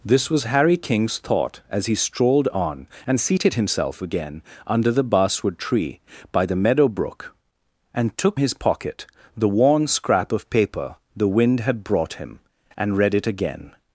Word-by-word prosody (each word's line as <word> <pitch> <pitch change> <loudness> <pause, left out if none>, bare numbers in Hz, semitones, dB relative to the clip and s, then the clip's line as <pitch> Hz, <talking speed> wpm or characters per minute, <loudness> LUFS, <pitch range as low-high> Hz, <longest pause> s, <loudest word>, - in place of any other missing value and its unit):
This 130 +5 +3
was 155 -2 +1
Harry 155 +5 +4
King's 115 -9 -1
thought - - -2
as 100 0 -2
he 110 0 0
strolled 130 +6 +2
on 75 -8 -4 0.2
and 130 -2 +1
seated 190 - +2
himself 110 -5 -2
again 75 +1 -6 0.2
under 115 +1 +1
the 140 +4 +2
basswood 95 -6 +1
tree - - -2 0.3
by - - +2
the 95 - -3
meadow 125 +10 +4
brook, 110 - -7 0.6
and 115 -3 -2
took 195 -4 +1
his 140 -2 +1
pocket - - -3 0.3
the 110 -2 +1
worn 145 +8 +4
scrap - - +1
of - - -3
paper - - -1 0.2
the 105 -1 +1
wind 120 +4 +3
had 115 -4 -2
brought 80 - -1
him - - -13 0.4
and 105 -2 -1
read 100 0 +3
it 100 +3 0
again. 95 -3 -5
115 Hz, 170 wpm, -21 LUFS, 100-135 Hz, 0.6 s, Harry